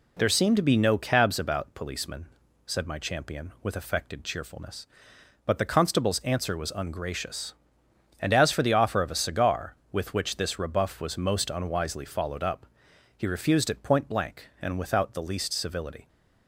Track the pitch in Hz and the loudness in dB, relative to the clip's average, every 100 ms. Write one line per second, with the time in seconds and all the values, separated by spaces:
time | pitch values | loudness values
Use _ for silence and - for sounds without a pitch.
0 | _ - 113 - 190 220 151 117 110 107 | _ 0 2 4 4 4 6 6 6 4
1 | - 123 113 90 80 73 - - 71 65 | 4 6 6 2 -2 -2 -4 -10 -8 -6
2 | - 71 85 _ _ _ - - 85 76 | -8 -10 -14 _ _ _ -6 -4 -4 -6
3 | - 82 - 73 82 - 101 92 - 87 | -6 -6 -6 -10 -10 -6 -6 -6 -2 -4
4 | - 73 - - - - - - - _ | -4 -12 -8 -8 -8 -12 -12 -14 -18 _
5 | - - - _ - 104 104 156 170 - | -20 -20 -20 _ -2 0 2 4 4 2
6 | 113 90 135 127 - 82 78 98 90 85 | 2 0 0 -2 0 -4 -4 -4 -6 -4
7 | 87 90 - - - _ _ _ _ _ | -6 -6 -8 -10 -12 _ _ _ _ _
8 | _ _ 95 113 151 - 127 110 113 104 | _ _ 4 6 6 4 4 4 4 2
9 | 85 - - 87 117 60 - _ _ 98 | 0 -2 -2 2 2 2 -6 _ _ -4
10 | - 101 92 - 92 - 85 92 95 - | -2 -2 -2 -4 -4 -2 -2 0 0 -4
11 | 78 - 92 98 - 82 90 85 85 76 | -8 -2 0 0 -2 -4 -2 -2 -2 -6
12 | 69 - 76 71 87 - - _ _ _ | -6 -4 -4 -2 -4 -4 -12 _ _ _
13 | _ _ 101 90 - 160 123 - - 139 | _ _ -4 -2 2 2 2 -4 2 2
14 | 139 110 82 - - _ - 92 87 104 | 2 -4 -4 -10 -20 _ -6 -4 0 0
15 | - - 82 95 - - 87 87 76 - | 0 -4 -6 -6 -4 -4 -4 -6 -8 -12
16 | _ _ _ _ | _ _ _ _